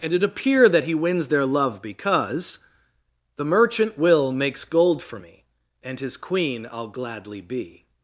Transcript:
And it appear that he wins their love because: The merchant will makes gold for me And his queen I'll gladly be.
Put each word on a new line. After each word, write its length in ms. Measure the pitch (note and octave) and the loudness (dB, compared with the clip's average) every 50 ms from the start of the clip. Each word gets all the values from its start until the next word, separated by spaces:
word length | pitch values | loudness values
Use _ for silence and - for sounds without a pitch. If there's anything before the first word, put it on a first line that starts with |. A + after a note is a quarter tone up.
And 120 | E3 D#3+ E3+ | -2 -2 0
it 100 | F3+ G3+ | 0 0
appear 440 | G3 - - - C4+ C4+ C4 B3+ | -2 -4 -2 0 2 6 6 6
that 180 | G#3 E3+ D#3+ C3 | 8 6 4 2
he 100 | D#3 E3 | 2 -2
wins 320 | D3+ D#3+ F3 F3+ F3+ D3+ | -2 0 0 0 -2 0
their 180 | B2+ D3+ C#3+ C#3 | 0 0 0 2
love 360 | C3+ C3+ C#3+ C#3 C3 A2 G2 | 2 2 0 0 0 -2 -6
because: 760 | - G#2+ G2+ - - G3+ F#3+ D#3 A#2 F#2+ A#2 E3+ F3+ - - - _ _ _ _ _ _ _ _ _ _ _ _ _ _ _ | -12 -14 -14 -6 -2 0 0 0 0 -2 -4 -4 -4 -4 -6 -8 _ _ _ _ _ _ _ _ _ _ _ _ _ _ _
The 100 | - C#3+ | -8 -2
merchant 520 | D3 E3+ G#3+ A#3 A3+ - - G#3+ - - | 0 2 2 2 2 2 0 -2 -2 0
will 340 | C#3 D#3 F3 E3+ D3+ C#3 C3 | 0 4 4 6 4 4 0
makes 320 | C3 C3 C#3 C#3 B2 - - | 0 -2 -2 -2 -4 -6 -8
gold 360 | - - E3 F3 F3+ E3 C#3 | 0 2 4 4 4 2 0
for 180 | - - A#2+ | -4 -14 -14
me 260 | G2+ F#2 E2 F2+ _ _ _ _ _ _ _ _ _ | -16 -16 -20 -20 _ _ _ _ _ _ _ _ _
And 180 | _ C3 C3 B2+ | _ -12 -10 -8
his 180 | C3+ B2+ - | -6 -6 -6
queen 500 | - - - F#3 F#3+ F3 C#3+ B2 A2+ A2 A#2+ | -8 -6 -4 -2 -2 -2 -2 -4 -6 -10 -10
I'll 160 | A#2+ A#2 A#2 | -10 -10 -10
gladly 540 | A2 G2 B2+ B2+ A#2 A2+ G#2+ F#2+ G#2 G#2 G2+ | -10 -8 -10 -8 -8 -8 -12 -12 -12 -14 -14
be. 440 | F2+ F2 B2+ B2 G#2 E2+ - - _ _ _ _ | -10 -8 -8 -8 -8 -8 -14 -20 _ _ _ _